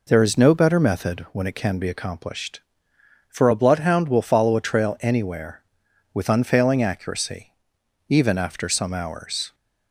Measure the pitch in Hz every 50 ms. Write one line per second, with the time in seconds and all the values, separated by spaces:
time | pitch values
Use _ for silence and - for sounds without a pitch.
0 | _ - 120 113 113 104 - - 123 143 165 160 165 160 170 175 156 107 92 -
1 | - 101 90 95 87 - _ 104 92 95 - - - 104 95 90 95 90 87 -
2 | - 95 85 - - - - - - - - - _ _ _ _ _ _ _ _
3 | _ _ _ _ _ _ - - 135 123 113 107 123 123 151 156 151 175 175 175
4 | 175 147 123 117 - - 123 113 110 113 113 110 - - - 113 107 104 104 -
5 | - 117 123 120 104 92 87 80 78 82 - _ _ _ _ _ _ _ _ _
6 | _ _ _ 104 95 - 110 117 123 - - 127 123 127 135 131 117 98 90 _
7 | - - - - - - 95 92 - _ _ _ _ _ _ _ _ _ _ _
8 | _ _ 135 151 131 117 92 92 90 85 - - - 90 - - 101 92 92 90
9 | 87 82 80 - - - - - - - _ _ _ _ _ _ _ _